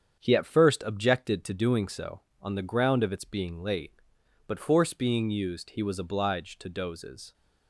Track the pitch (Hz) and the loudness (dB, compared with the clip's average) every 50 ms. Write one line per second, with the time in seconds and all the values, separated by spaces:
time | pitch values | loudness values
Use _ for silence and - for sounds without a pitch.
0 | _ _ _ _ - - 120 104 87 - - 156 165 151 - - - 110 110 98 | _ _ _ _ 2 2 2 2 2 2 6 8 8 8 6 2 -6 -8 -6 0
1 | 104 123 127 - _ - 107 87 - - 98 90 110 123 127 113 101 90 - - | 2 2 2 2 _ -4 -4 -4 -2 -8 -4 0 2 2 2 2 0 -4 -6 -10
2 | 85 82 82 - _ _ _ _ - 98 101 98 92 90 107 120 127 131 135 123 | -10 -10 -10 -14 _ _ _ _ -6 -6 -4 -4 -4 -2 0 2 2 4 4 2
3 | 113 95 98 - - - - 101 92 87 85 82 87 104 101 87 73 - _ _ | 2 0 -2 -8 -10 -8 -6 -6 -4 -4 -8 -8 -4 -4 -4 -4 -6 -10 _ _
4 | _ _ _ _ _ _ _ _ _ - 107 - - - 151 170 170 - - - | _ _ _ _ _ _ _ _ _ -8 -8 -8 0 2 4 4 4 2 -2 -2
5 | 131 123 120 117 113 110 104 104 98 90 87 82 - - - 107 104 101 95 95 | 0 0 0 0 0 0 -2 -2 -2 -4 -4 -8 -12 -12 -6 -4 -4 -4 -4 -6
6 | 87 85 101 98 101 101 95 87 82 - - _ - 95 82 95 92 90 82 80 | -6 -4 -2 0 0 0 -2 -4 -6 -12 -18 _ -14 -10 -6 -6 -6 -6 -8 -10
7 | - - 65 - - - _ _ _ _ _ _ _ | -14 -16 -16 -16 -18 -20 _ _ _ _ _ _ _